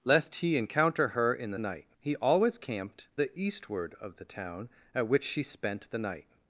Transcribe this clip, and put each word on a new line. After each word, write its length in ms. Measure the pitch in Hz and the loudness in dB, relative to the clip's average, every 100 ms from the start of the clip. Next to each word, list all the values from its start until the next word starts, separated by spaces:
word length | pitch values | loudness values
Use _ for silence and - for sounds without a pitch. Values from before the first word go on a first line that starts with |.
Lest 320 | 127 151 - | 6 4 4
he 220 | - 170 147 | -2 2 2
encounter 520 | 110 147 160 160 131 | 2 4 4 4 0
her 240 | 120 117 | 4 2
in 180 | 127 113 | 2 -4
the 80 | 101 | -4
night, 280 | 107 82 - _ | -4 -6 -12 _
he 160 | 147 143 | -4 0
always 400 | 123 175 233 - | 4 4 4 0
camped 520 | - 107 98 - - | -6 -6 -6 -12 -12
the 160 | - 143 - | -4 -2 -2
eastward 560 | 98 - - 98 82 - | -4 -4 -6 -4 -4 -8
of 160 | 104 87 | -14 -12
the 80 | |
town 440 | - - 92 87 117 - _ | -14 -8 -8 -8 -10 -14 _
at 120 | 131 113 | -2 2
which 180 | 139 | 2
she 180 | - - | 2 -4
spent 460 | 135 - 104 101 - | -4 -4 -4 -4 -6
the 80 | - | -6
night. 280 | 104 82 - _ | -4 -6 -14 _